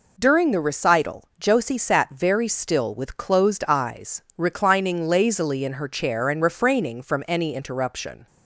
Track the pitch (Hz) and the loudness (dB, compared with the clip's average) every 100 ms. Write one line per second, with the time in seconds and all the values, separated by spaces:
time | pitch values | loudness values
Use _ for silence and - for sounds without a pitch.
0 | _ - 254 320 339 190 147 143 175 170 | _ 0 4 4 4 0 0 0 4 4
1 | 143 - _ _ - 226 - 254 - 175 | 2 -8 _ _ 2 2 2 -6 0 0
2 | - 135 175 208 233 - - 156 113 107 | 0 -2 0 0 -2 -6 -2 0 0 -6
3 | 135 - - 185 202 196 - 143 123 110 | -10 -10 0 4 4 0 0 0 0 -8
4 | 101 - _ - 170 - 196 190 190 175 | -14 -14 _ -4 -4 0 2 2 2 -2
5 | 160 175 233 202 160 135 135 131 143 - | 2 2 2 0 -2 -2 -4 -6 -8 -4
6 | 151 113 127 151 165 - 247 269 143 117 | -2 0 -2 2 0 2 0 2 -2 -6
7 | - 143 139 170 165 131 139 127 127 - | -4 -4 -2 -2 -2 -4 -6 -4 -4 -4
8 | - - - _ | -12 -14 -20 _